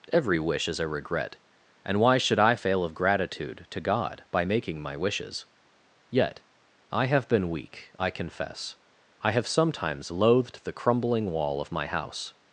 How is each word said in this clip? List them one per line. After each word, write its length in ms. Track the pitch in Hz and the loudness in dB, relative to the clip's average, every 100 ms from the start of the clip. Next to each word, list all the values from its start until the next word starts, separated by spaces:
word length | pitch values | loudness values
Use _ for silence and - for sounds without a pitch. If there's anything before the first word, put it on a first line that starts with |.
| - | 2
"Every 280 | 180 120 85 | 0 2 2
wish 280 | 80 71 - | 2 -2 -2
is 120 | 78 | -2
a 80 | 82 | -2
regret, 500 | 76 71 82 64 - _ _ _ _ | -4 -2 -4 -4 -10 _ _ _ _
and 140 | - 101 | -2 4
why 180 | 120 131 | 4 4
should 220 | - 104 | 4 4
I 160 | 107 | 6
fail 320 | 120 95 95 | 4 2 0
of 100 | 87 | 0
gratitude 720 | 80 92 98 87 - 73 - 87 | 0 2 2 -2 -4 -8 -8 -10
to 100 | - | -6
God 420 | 80 110 85 62 - | -2 -2 -2 -8 -4
by 140 | 92 | -2
making 360 | 87 113 107 78 | 0 -2 -2 -8
my 160 | 73 71 | -8 -4
wishes? 480 | 95 - - - - _ _ _ _ _ _ | -4 -4 -8 -12 -14 _ _ _ _ _ _
Yet, 320 | 123 82 - _ _ _ _ _ | 0 0 -4 _ _ _ _ _
I 160 | 107 127 | -2 2
have 220 | 143 - | 0 2
been 200 | 113 90 | 2 2
weak, 420 | 82 58 - - - | -4 -8 -18 -20 -4
I 120 | 92 | -4
confess. 680 | - 85 - 73 - - - _ _ _ _ | -2 -10 -6 -8 -8 -14 -14 _ _ _ _
I 120 | 107 | 0
have 140 | 110 110 | 0 0
sometimes 640 | - 160 - 82 71 73 | 2 2 0 -4 -4 -8
loathed 540 | 85 110 123 120 - | 2 6 6 2 -8
the 80 | - | -12
crumbling 580 | - - 120 120 117 104 | -2 0 2 0 0 0
wall 300 | 80 73 71 | -2 -2 -2
of 100 | 73 | -4
my 160 | 82 73 | -4 -2
house. 460 | 85 - - - _ _ | -4 -6 -10 -14 _ _